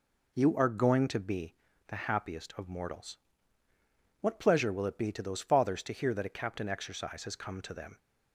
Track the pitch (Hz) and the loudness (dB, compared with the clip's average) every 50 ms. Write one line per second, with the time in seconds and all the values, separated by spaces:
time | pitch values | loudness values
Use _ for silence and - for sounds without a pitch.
0 | _ _ _ _ _ _ _ 127 131 156 - 139 131 123 113 101 123 123 127 131 | _ _ _ _ _ _ _ 4 4 4 6 4 2 2 4 4 4 6 6 6
1 | 131 - - 113 95 95 101 92 82 82 _ _ _ _ _ _ _ - 107 98 | 4 2 0 -4 -2 -2 -4 -4 -4 -8 _ _ _ _ _ _ _ -12 -10 -8
2 | - - 107 104 - - 82 80 - - - - 95 90 90 87 87 85 80 71 | -2 0 -2 -2 -2 -4 -10 -10 -10 -10 -10 -10 -10 -8 -8 -6 -6 -6 -8 -10
3 | - - - _ _ _ _ _ _ _ _ _ _ _ _ _ _ _ _ _ | -12 -16 -18 _ _ _ _ _ _ _ _ _ _ _ _ _ _ _ _ _
4 | _ _ _ _ - 226 220 _ - 214 170 151 123 107 92 98 98 98 - - | _ _ _ _ -4 -4 -4 _ 4 6 6 6 4 0 0 0 -2 -2 -2 -2
5 | 110 107 101 - 95 98 95 - - - 147 139 120 101 92 - - - 110 - | -4 -4 -4 -4 -6 -4 -6 -6 2 6 6 6 6 4 0 -4 -6 -10 -6 -2
6 | 143 131 110 101 98 98 _ - - 117 - - 110 101 98 - - - 98 - | 0 0 0 0 -4 -6 _ -6 -6 -6 -4 -6 -4 -4 -4 -6 -6 -10 -8 -8
7 | - 80 - - - 101 - _ - - 95 95 - - 90 82 76 76 - _ | -8 -8 -8 -10 -10 -10 -10 _ -10 -10 -10 -10 -10 -10 -12 -12 -12 -14 -16 _
8 | _ _ _ _ _ _ | _ _ _ _ _ _